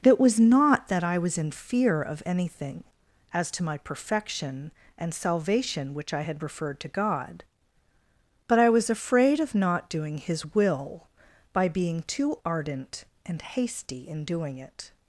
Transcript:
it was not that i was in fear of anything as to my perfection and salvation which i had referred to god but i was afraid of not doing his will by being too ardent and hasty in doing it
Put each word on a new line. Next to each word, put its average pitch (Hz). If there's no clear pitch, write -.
it 254
was 233
not 262
that 180
i 175
was 175
in 156
fear 233
of 151
anything 175
as 175
to -
my 151
perfection 151
and 170
salvation 170
which 147
i 147
had 151
referred 147
to -
god 170
but 233
i 233
was 226
afraid 254
of 311
not 180
doing 151
his 160
will 156
by 185
being 165
too -
ardent 151
and 165
hasty -
in 156
doing 156
it -